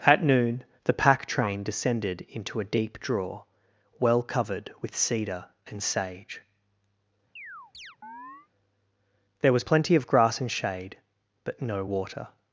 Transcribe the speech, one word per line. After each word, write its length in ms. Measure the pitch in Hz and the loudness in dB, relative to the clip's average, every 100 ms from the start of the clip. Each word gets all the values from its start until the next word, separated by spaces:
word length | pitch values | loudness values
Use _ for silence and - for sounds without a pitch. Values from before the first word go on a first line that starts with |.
At 200 | - 151 | 6 6
noon 400 | 151 131 120 120 - _ | 6 4 4 -2 -8 _
the 80 | - | -2
pack 340 | - 143 135 - | 4 4 4 0
train 380 | - 107 101 | -2 0 -2
descended 600 | 101 - 135 117 104 90 - | -4 -2 0 0 -2 -4 -8
into 320 | 117 104 117 | -10 -6 -6
a 100 | 104 | -2
deep 300 | 117 110 - | -2 -2 -6
draw, 420 | - 110 92 95 - _ _ _ _ _ | -4 -2 -4 -8 -14 _ _ _ _ _
well 240 | 117 120 | 2 2
covered 480 | 123 131 107 95 - - | 2 -2 -2 -4 -8 -12
with 140 | 120 | -10
cedar 520 | - - 117 104 90 - _ - | -4 -2 -2 -2 -6 -10 _ -14
and 160 | 104 | -8
sage. 580 | - - 95 92 - - _ _ _ _ _ _ _ _ _ 1077 1077 1077 932 - 1077 1047 855 906 1017 1077 1077 _ _ _ _ _ _ _ _ _ | -4 -4 -4 -10 -16 -18 _ _ _ _ _ _ _ _ _ -20 -18 -18 -20 -20 -20 -18 -18 -16 -16 -18 _ _ _ _ _ _ _ _ _ _
There 140 | 139 | 2
was 100 | 123 | 2
plenty 340 | - 160 156 | 4 2 6
of 120 | 165 127 | 2 6
grass 340 | 131 113 - | 6 6 2
and 100 | 123 | -6
shade, 460 | - 104 92 95 - _ _ _ _ | -4 -4 -6 -10 -14 _ _ _ _
but 160 | - - | -12 -8
no 240 | 123 98 | -6 -4
water. 460 | 98 98 95 - - _ _ | -2 -4 -4 -10 -14 _ _